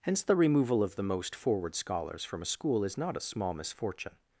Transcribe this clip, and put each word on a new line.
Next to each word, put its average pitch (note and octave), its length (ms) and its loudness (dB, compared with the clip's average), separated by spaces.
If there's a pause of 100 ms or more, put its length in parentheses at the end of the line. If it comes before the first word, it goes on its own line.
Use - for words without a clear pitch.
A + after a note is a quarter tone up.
Hence F#3 220 0
the G3+ 120 4
removal C#3+ 460 6
of G2 140 0
the G2 80 -2
most F#2+ 320 -2
forward F#2 400 0
scholars E2 480 -4
from - 180 -8
a E2+ 40 -8
school A#2 380 0
is G2 140 -4
not D#3+ 180 -4
a - 60 -4
small F#2+ 320 -4
misfortune. D#2+ 600 -8 (280)